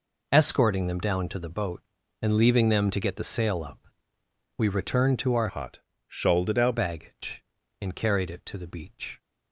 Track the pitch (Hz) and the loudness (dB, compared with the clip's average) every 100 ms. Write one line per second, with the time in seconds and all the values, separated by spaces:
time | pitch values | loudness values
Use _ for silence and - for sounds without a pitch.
0 | _ _ _ 143 151 - 113 95 90 90 | _ _ _ 4 4 2 2 2 -2 -2
1 | 104 95 87 95 82 80 101 87 _ _ | -2 -2 -2 -6 -6 -4 -4 -6 _ _
2 | _ _ 107 107 117 120 113 104 101 98 | _ _ 0 4 4 6 4 4 2 0
3 | 104 - - - 110 90 76 - _ _ | -4 -2 -2 0 0 -2 -6 -12 _ _
4 | _ _ _ _ _ - 107 98 - 127 | _ _ _ _ _ -2 0 0 0 2
5 | 131 131 131 120 110 - 64 - _ _ | 2 2 0 0 -2 -4 -10 -14 _ _
6 | _ - 95 87 92 107 120 113 90 82 | _ -2 2 2 2 2 0 0 -4 -6
7 | - _ - - _ _ _ _ 98 87 | -14 _ -14 -14 _ _ _ _ -8 -2
8 | 113 101 90 87 - 95 87 82 76 _ | 0 0 -2 -8 -10 -8 -8 -10 -12 _
9 | - - _ _ _ | -14 -14 _ _ _